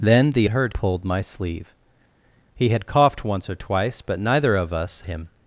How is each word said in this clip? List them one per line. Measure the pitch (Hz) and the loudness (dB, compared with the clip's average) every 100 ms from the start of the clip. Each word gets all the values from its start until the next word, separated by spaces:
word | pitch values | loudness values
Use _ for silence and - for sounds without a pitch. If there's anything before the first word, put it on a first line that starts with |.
Then | 107 120 147 | 6 6 6
the | 127 104 | 2 2
heard | 120 127 | 0 -2
pulled | - 101 90 | -2 -2 -2
my | 92 92 | -2 -4
sleeve. | - - 90 82 87 _ _ _ _ _ _ _ _ - | -4 -6 -6 -6 -12 _ _ _ _ _ _ _ _ -2
He | 123 | 0
had | 110 - | 0 0
coughed | 147 143 - | 4 4 2
once | 110 98 - | -4 -4 -6
or | |
twice, | 92 - 95 110 - | -12 -4 -2 -2 -6
but | - 90 | -6 -4
neither | 107 143 143 98 | 0 2 2 2
of | 85 | 0
us | 82 87 - | -4 -4 -6
him. | - 80 82 _ | -8 -10 -12 _